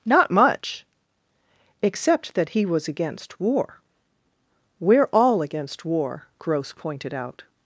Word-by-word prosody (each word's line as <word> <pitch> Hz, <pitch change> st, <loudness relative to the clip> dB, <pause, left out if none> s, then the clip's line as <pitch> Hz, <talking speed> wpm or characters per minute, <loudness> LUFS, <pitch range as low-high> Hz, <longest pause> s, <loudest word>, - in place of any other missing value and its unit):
"Not 290 Hz, +10 st, +6 dB
much. -, -, +3 dB, 1.0 s
Except 210 Hz, -, +1 dB
that 170 Hz, -4 st, 0 dB
he 215 Hz, -2 st, +1 dB
was 165 Hz, -4 st, -1 dB
against 155 Hz, 0 st, -7 dB
war." 235 Hz, +9 st, -1 dB, 1.0 s
"We're 225 Hz, +10 st, +5 dB
all 225 Hz, -3 st, +5 dB
against 150 Hz, +2 st, -7 dB
war," 160 Hz, -5 st, -3 dB
Gross 150 Hz, -5 st, -3 dB
pointed 150 Hz, -3 st, -9 dB
out. 125 Hz, -3 st, -9 dB
170 Hz, 120 wpm, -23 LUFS, 150-220 Hz, 1.0 s, Not